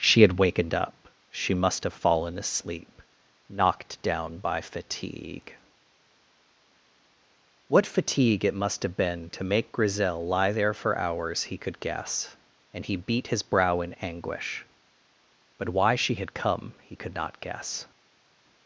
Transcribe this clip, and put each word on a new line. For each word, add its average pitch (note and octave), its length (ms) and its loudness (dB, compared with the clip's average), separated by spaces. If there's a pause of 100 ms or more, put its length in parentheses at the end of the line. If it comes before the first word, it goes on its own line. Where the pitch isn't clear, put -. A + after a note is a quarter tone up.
She - 200 10
had F#2 160 8
wakened F2 340 2
up. - 360 -4 (200)
She - 240 -2
must F#2 300 0
have F2+ 100 -2
fallen E2+ 460 2
asleep, - 640 -8 (440)
knocked - 540 0
down E2 380 -4
by E2+ 200 -2
fatigue. - 960 -10 (2250)
What F3 180 6
fatigue A#2+ 580 2
it G2 120 2
must G2+ 260 -2
have F#2 160 -2
been F2 320 -2
to - 140 -8
make G2+ 280 0
Grizel G2 540 0
lie F#2+ 260 2
there G#2+ 220 0
for - 240 -2
hours E2+ 460 -4
he - 140 -8
could - 220 -8
guess, - 560 -6 (380)
and G#2+ 120 -8
he G2+ 100 -2
beat A#2 320 -2
his - 160 -2
brow F2+ 380 2
in F2 100 -4 (100)
anguish. E2+ 640 -8 (920)
But - 100 -4
why F#2+ 280 4
she - 180 0
had F#2+ 200 -4
come - 480 -2
he - 140 -18
could - 180 -10
not E2 280 -6
guess. - 440 -8 (800)